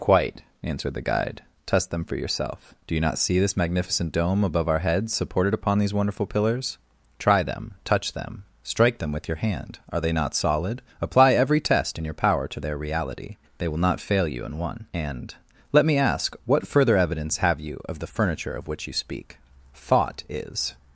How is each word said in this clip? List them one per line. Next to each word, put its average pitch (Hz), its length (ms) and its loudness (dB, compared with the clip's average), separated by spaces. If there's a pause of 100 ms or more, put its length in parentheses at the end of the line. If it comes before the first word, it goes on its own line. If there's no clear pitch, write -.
"Quite!" 87 400 4 (220)
answered 69 320 -4
the 62 80 -6
guide. 52 400 -2 (240)
"Test - 240 2
them 85 140 -4
for - 100 -4
yourself. - 580 -6 (140)
Do 82 80 -2
you 78 60 2
not 80 180 0
see - 180 0
this 98 180 2
magnificent 87 560 0
dome 90 320 2
above 82 240 0
our 80 120 2
heads, 92 340 0
supported 95 400 0
upon 101 240 0
these 101 160 0
wonderful 104 320 0
pillars? 113 540 -2 (400)
Try 101 240 6
them, - 320 -6 (100)
touch - 280 0
them, - 300 -8 (200)
strike - 340 2
them 76 140 -4
with 76 160 -4
your 80 100 -2
hand. 98 400 -4 (140)
Are 85 100 -2
they 82 100 0
not 80 220 0
solid? 87 480 0 (200)
Apply 131 320 6
every 143 280 4
test - 380 0
in 80 60 -4
your 78 100 -6
power 80 320 2
to - 120 -8
their 76 200 -4
reality; 76 580 -4 (220)
they 87 80 0
will 76 100 -2
not 87 240 2
fail 98 260 2
you 62 160 -6
in 64 140 -8
one 82 340 -6
and, 73 440 -6 (360)
let 147 140 6
me 151 140 2
ask, 113 360 0 (100)
what 127 200 2
further 117 320 4
evidence 78 400 0
have 85 220 2
you 76 260 -8
of 80 140 -8
the 82 80 -8
furniture 85 480 -2
of 71 120 -8
which 76 200 -6
you - 60 -10
speak? - 440 -8 (340)
Thought - 560 0
is - 460 -6 (220)